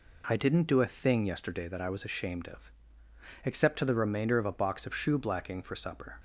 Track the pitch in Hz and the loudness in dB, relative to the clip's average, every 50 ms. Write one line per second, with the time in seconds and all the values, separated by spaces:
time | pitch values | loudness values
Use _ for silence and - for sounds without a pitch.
0 | _ - - - - - 113 110 - 127 156 170 165 160 143 127 123 - - - | _ -20 -20 -12 -2 -2 0 2 4 4 4 4 4 6 4 4 4 2 -2 0
1 | - 135 123 117 107 95 85 - - - 87 92 85 85 92 87 90 92 95 98 | 2 4 4 4 2 0 -2 -2 -6 -6 -6 -6 -6 -6 -6 -4 -4 -4 -4 -4
2 | - - - - - 92 87 87 87 - - - - - - - - - - - | -4 -6 -6 -4 -4 -4 -4 -6 -8 -10 -14 -16 -18 -20 -20 -20 -20 -20 -20 -20
3 | - - - - - - - - - 135 - - - 147 - - 147 131 123 113 | -20 -20 -20 -20 -20 -20 -20 -6 -6 -4 2 4 4 4 4 2 0 2 2 2
4 | 110 104 104 104 110 113 120 120 104 101 92 - 104 95 98 - - 101 - - | 2 2 0 0 2 2 2 2 2 0 0 0 0 0 0 -4 -6 -6 -6 -2
5 | - 156 147 143 123 110 95 87 - - 92 92 - - - - - 90 80 - | 0 2 0 2 0 -2 -4 -4 -4 -6 -8 -8 -8 -8 -6 -4 -4 -6 -6 -10
6 | - - - - | -14 -14 -14 -16